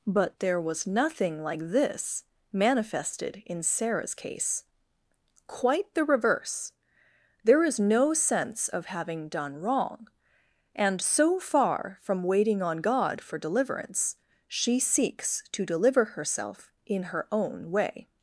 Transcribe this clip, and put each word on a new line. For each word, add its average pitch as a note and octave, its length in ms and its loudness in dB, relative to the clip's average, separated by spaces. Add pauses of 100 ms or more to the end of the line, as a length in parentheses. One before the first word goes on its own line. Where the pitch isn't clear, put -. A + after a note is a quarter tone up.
But F#3+ 320 0
there F3+ 200 0
was D#3+ 280 -4
nothing F#3+ 560 -2
like D#3 160 -4
this F#3 640 -2 (280)
manifested G3+ 960 0
in E3+ 180 -6
Sarah's - 520 -2
case. - 480 -6 (840)
Quite C#4+ 460 0
the D#4+ 100 2
reverse. B3+ 720 0 (680)
There C#4 200 8
is D#4 160 2
no A3+ 340 4
sense F3+ 540 0
of - 200 -4
having D#3+ 420 -6
done C#3+ 260 -6
wrong; G#3+ 520 -2 (680)
and, G3 240 2
so E4 440 2
far G3 600 0
from F#3 220 -2
waiting G3 400 2
on E3 140 -2
God G3 440 0
for - 180 -10
deliverance, - 760 -2 (320)
she - 320 0
seeks - 720 -2
to F#3 160 -4
deliver A3+ 380 4
herself - 680 -8 (160)
in G3 240 -2
her E3 220 -4
own F3 400 -4
way. - 340 -2 (160)